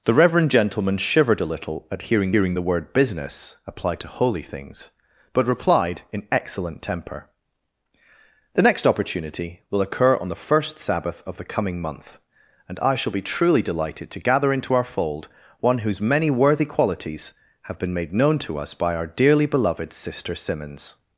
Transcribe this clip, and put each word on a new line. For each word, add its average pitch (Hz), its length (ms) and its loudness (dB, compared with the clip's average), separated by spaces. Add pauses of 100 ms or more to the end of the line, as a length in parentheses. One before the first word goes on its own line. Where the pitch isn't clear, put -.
The 117 100 4
reverend 165 340 6
gentleman 104 480 2
shivered 123 440 2
a 80 100 -2
little 78 400 -8
at - 180 -10
hearing 101 220 2
hearing 95 220 2
the 90 80 -2
word 87 320 -2
"business" 101 640 -2 (100)
applied 85 320 -4
to - 80 -10
holy 110 340 -2
things, - 480 -10 (440)
but 120 140 2
replied, 120 560 2 (100)
in 101 180 -6
excellent - 500 -4
temper: 80 480 -8 (1200)
"The 180 80 4
next 208 260 4
opportunity 87 840 -2
will 98 120 2
occur 127 340 2
on 92 140 -6
the 87 120 -8
first - 380 0
Sabbath 85 460 -2
of 92 100 -10
the 90 80 -12
coming 92 380 -4
month, - 380 -10 (500)
and 90 100 -10
I 131 160 2
shall 117 160 -2
be 98 100 -2
truly 170 400 2
delighted 80 500 -4
to - 160 -4
gather 135 260 2
into 135 200 -2
our 123 120 2
fold 78 420 -4 (320)
one 123 200 2
whose 104 200 -2
many 147 300 2
worthy 143 340 4
qualities 87 680 -2 (300)
have 92 140 -10
been 90 160 -4
made 87 200 -4
known 147 240 2
to 78 200 -4
us 73 160 -6
by 85 220 0
our 82 120 -4
dearly 147 380 4
beloved 92 460 0
sister - 440 -2
Simmons. 73 600 -4 (220)